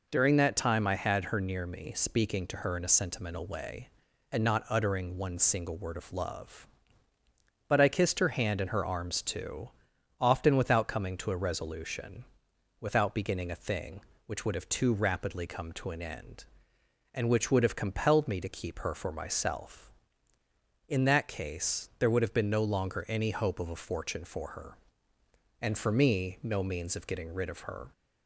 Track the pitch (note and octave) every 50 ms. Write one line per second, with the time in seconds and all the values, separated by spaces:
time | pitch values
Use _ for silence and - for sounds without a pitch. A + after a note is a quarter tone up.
0 | _ _ - C3 B2+ C#3 D3 D3 C#3+ C#3 G2+ - - B2 A2 A2 G#2 G2 G2 -
1 | - A2 G2+ G2+ F#2 - - G#2 F#2+ F#2 F#2+ F#2 F2+ F2 F2 - D#2+ - - -
2 | - - - A#2 A2 - - F#2+ F2+ - - - - F#2 F2+ F2 F2 F2+ - -
3 | G2 F2+ - - F#2 E2+ E2+ E2+ D#2+ G#2 E2 D#2 - - - - B2 - _ _
4 | _ _ _ _ _ _ - A#2+ A2 A2+ G#2+ A2 - - A2+ A2+ G#2+ G2+ G2 F#2+
5 | F#2 F2 F2+ F#2 F#2+ F2+ F2 F2+ - - - F#2 E2+ F2 E2 F2+ - E2 E2+ F2
6 | - - - F#2 E2+ - - - - - - - - - _ _ _ _ _ _
7 | _ _ _ _ _ _ _ _ _ _ _ _ _ _ D3 C3+ C#3+ C#3 - -
8 | F3 - - - F#3 D#3+ - - A#2 G#2+ G#2 G2 F#2+ F2 - G#2 F2 E2+ F#2 F2
9 | F2 F2 - - - - - E2+ - - - D2+ A2+ A#2+ _ _ _ _ _ _
10 | _ _ _ _ C3 B2 C3 - - D#3 C#3 C3+ B2+ - B2+ A2+ A2 - - A2
11 | G2 F#2 F#2 F2+ - A2 F#2+ F2 F#2+ F2+ E2 - E2 D#2+ D#2+ E2+ D#2 - - -
12 | - G2+ - A#2+ B2 - - _ _ _ _ _ _ _ _ _ A#2+ G#2 - A#2
13 | G#2 G2 - A2 G2 - G2 F#2 F2+ F2 F2 - - - G2+ E2+ - - - -
14 | - - _ _ _ - G#2+ - - A2 F#2+ A2+ - - - - C3 B2 A2+ G2+
15 | G#2 G2 F#2 E2+ - F#2+ E2+ F2+ F2 - - - E2 E2 E2 - - F#2+ E2 E2
16 | E2+ D#2+ D2+ A#1 G1+ - - - - - - - _ _ _ _ _ _ _ _
17 | _ _ - C3 A#2 A#2 A#2+ A2+ - - C3+ B2 A2+ A2+ - - A2+ G2+ - -
18 | - D3 D#3 D#3 D3 - G2+ F#2 F2+ F#2+ - - - E2+ - - - F2 D#2+ -
19 | - - D#2+ D#2 E2 - - - - F2 D2+ - - - - - - - - _
20 | _ _ _ _ _ _ _ _ _ _ _ _ _ _ _ _ _ _ D3 C3
21 | C3 C3+ C#3 D3 - - - - E2+ D2 D#2 D#2 - - - - - - _ _
22 | B2+ A#2 A2+ A#2+ A2+ A2 - A#2+ G#2 G#2 G#2 G#2+ A2 G#2 G#2 F#2+ F#2+ F#2+ - F#2
23 | E2+ - A2 A2 A2 A2 G2 - A2+ G2 F2 - F2 E2+ E2 - - - F2+ E2
24 | D#2 - - E2+ F2 - - - D2+ - - - - - - - _ _ _ _
25 | _ _ _ _ _ _ _ _ _ _ _ _ - A2 G#2+ - - A2 G#2 B2
26 | D3 C3+ A2 F#2 F#2 F#2 F#2 - - A#2 G#2 G2 F#2+ F#2+ F#2 F2 E2+ E2+ - -
27 | - - - E2+ E2 E2 E2 F2+ F#2 E2 E2 - - - - - - - _ _
28 | _ _ _ _ _